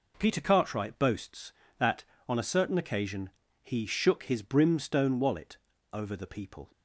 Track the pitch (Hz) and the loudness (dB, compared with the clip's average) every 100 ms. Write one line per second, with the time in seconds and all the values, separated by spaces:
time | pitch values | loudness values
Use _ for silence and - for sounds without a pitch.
0 | _ _ 214 196 - 196 - 117 101 - | _ _ 0 0 4 4 4 -4 -6 0
1 | 135 101 - - - _ _ _ 117 - | 2 2 -6 -18 -20 _ _ _ 0 0
2 | - _ - 120 - 180 190 185 165 101 | -10 _ -4 -2 0 0 2 0 -2 -4
3 | 101 98 95 _ _ _ - 120 107 - | -4 -6 -10 _ _ _ -6 -4 -4 2
4 | 180 - - 120 98 135 160 160 - 143 | 2 2 -2 -4 2 4 4 4 0 0
5 | 135 123 135 87 - - _ _ _ 107 | 0 0 0 -2 -10 -20 _ _ _ -8
6 | 104 98 95 - 95 - 71 _ | -6 -8 -8 -10 -12 -14 -18 _